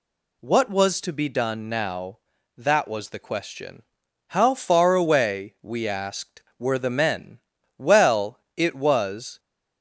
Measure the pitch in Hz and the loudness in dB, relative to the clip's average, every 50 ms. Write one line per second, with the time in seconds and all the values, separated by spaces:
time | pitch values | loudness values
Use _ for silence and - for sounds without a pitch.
0 | _ _ _ _ _ _ _ _ - 123 170 247 262 - 196 196 190 196 180 - | _ _ _ _ _ _ _ _ -4 0 2 2 2 2 2 2 2 2 0 -4
1 | - 180 151 131 151 139 120 131 117 113 110 110 110 110 113 113 107 95 90 90 | -8 -8 -6 -4 -6 -2 -2 -2 -2 -2 -4 -6 -6 -6 -4 -4 -4 -4 -6 -8
2 | 92 92 107 _ _ _ _ _ _ _ _ - 117 143 151 151 - - 110 107 | -10 -10 -14 _ _ _ _ _ _ _ _ -6 -2 0 0 0 0 -4 -8 -8
3 | 104 - - 101 - - 113 101 98 - - - - 92 90 - _ _ _ _ | -8 -10 -14 -14 -10 -6 -8 -8 -8 -10 -14 -14 -14 -14 -16 -18 _ _ _ _
4 | _ _ _ _ _ _ - 180 220 254 269 - - - 175 170 175 180 185 185 | _ _ _ _ _ _ 0 2 4 4 2 0 0 2 4 4 6 4 4 2
5 | 175 156 156 139 120 107 98 98 98 110 _ _ - 98 117 120 113 104 101 98 | 4 4 4 4 4 2 -2 -6 -8 -12 _ _ -12 -8 -6 -4 -4 -4 -4 -4
6 | 98 98 - - - _ _ - _ _ _ _ 123 135 135 131 123 127 123 135 | -6 -8 -8 -10 -14 _ _ -20 _ _ _ _ -2 -2 -2 0 -2 -2 0 0
7 | 156 156 120 90 87 - - _ _ _ _ _ _ _ _ _ 131 147 202 214 | 0 0 -2 -4 -10 -18 -20 _ _ _ _ _ _ _ _ _ 2 4 6 6
8 | 190 139 113 104 101 107 120 _ _ _ _ - 165 170 - 135 135 151 139 120 | 6 6 4 2 -2 -4 -8 _ _ _ _ -2 -2 -2 -2 0 0 2 2 2
9 | 101 95 98 110 127 - - _ _ _ _ _ _ _ _ _ | 0 -4 -6 -10 -14 -16 -18 _ _ _ _ _ _ _ _ _